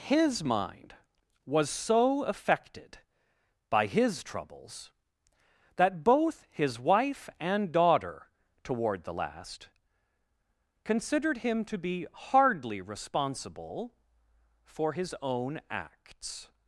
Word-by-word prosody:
His 280 - +3
mind 110 - -3 0.5
was 150 +1 +2
so 250 +5 +3
affected - - -2 0.7
by - - +4
his 220 - +1
troubles - - -12 0.8
that 180 -3 +3
both 305 +6 +4
his 140 -8 -2
wife 215 - +2
and 195 +2 -1
daughter, 165 - +3 0.3
toward 110 -8 -2
the - - -9
last, - - -8 1.2
considered 295 +4 0
him 225 -3 0
to 215 - -6
be 180 -2 -5
hardly 175 - +3
responsible 105 - -6 0.7
for 155 - -3
his 180 -1 -5
own 130 +3 -4
acts. 100 -8 -10
175 Hz, 95 wpm, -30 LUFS, -, 1.2 s, by